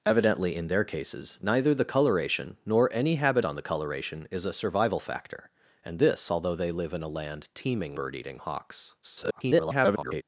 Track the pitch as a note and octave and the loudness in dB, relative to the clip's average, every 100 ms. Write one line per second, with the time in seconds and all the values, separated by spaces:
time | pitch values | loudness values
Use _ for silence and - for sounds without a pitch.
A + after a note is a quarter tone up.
0 | G#3+ A2+ G#2+ G2 F2+ E2 E2 F#2+ G#2 D#2 | 4 6 4 4 0 -2 0 0 0 -4
1 | - - - - G#2 A#2+ C#3 C3+ B2 C3+ | -6 -8 -10 -4 0 2 2 2 2 4
2 | C#3+ F#2 C#2 - C#2 - G#2 A2 B2+ - | 4 2 0 -4 -6 -10 2 4 4 2
3 | D#3 D#3+ C#3+ B2 F#2+ D2 - D#2 D2+ C#2 | 0 2 4 4 0 -4 -4 -2 -2 -6
4 | - D#2 D2+ F#2 F#2 - G#2+ G2 A2 F2+ | -6 -10 -6 -4 -4 -4 -2 2 2 0
5 | - B1 - - - _ _ _ - E2+ | -4 -10 -10 -16 -16 _ _ _ -12 2
6 | D3 - - E2+ F2+ E2 E2+ E2+ E2 E2 | 4 4 -2 0 0 0 -2 -2 -4 -4
7 | D#2 D#2 D2+ D2+ - - C3 A#2 D#2 C#2+ | -6 -6 -6 -10 -12 -8 -4 -4 -4 -6
8 | C2+ C2 C2+ B1+ - C#2+ - - - _ | -6 -8 -10 -10 -8 -8 -10 -14 -14 _
9 | - - - - C3 D#3+ - C3+ A#2+ G2+ | -16 -8 -6 -4 2 2 4 4 4 4
10 | D2 D#2 | -2 -6